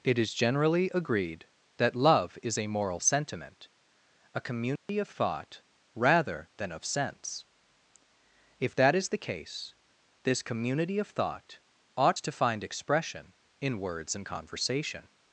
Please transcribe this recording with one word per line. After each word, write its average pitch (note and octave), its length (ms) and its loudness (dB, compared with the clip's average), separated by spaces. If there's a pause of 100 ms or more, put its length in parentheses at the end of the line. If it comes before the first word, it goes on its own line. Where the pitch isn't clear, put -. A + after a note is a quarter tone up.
"It B2+ 140 4
is A#2 160 2
generally D#3 600 2
agreed G2 500 0 (320)
that A#2+ 180 2
love B2 460 4
is A2+ 160 -2
a A2 80 -2
moral G#2 340 -2
sentiment, G#2 680 -2 (680)
a - 80 -2
community B2 560 -4
of G#3 100 -2
thought D#2+ 540 -4 (320)
rather A2+ 640 2
than G2 140 -4
of D#2+ 120 -10
sense. - 640 -6 (1120)
If B2 160 -2
that C#3 200 6
is F#3 140 0
the G#3+ 120 -2
case, - 540 -10 (480)
this B2+ 180 2
community C3 560 -2
of G#3 120 -4
thought F#2 500 -4 (360)
ought D3+ 220 4
to - 160 -6
find A2+ 320 0
expression - 720 -4 (240)
in B2+ 220 -2
words E2+ 340 -4
and G2 100 -8
conversation. - 840 -6 (240)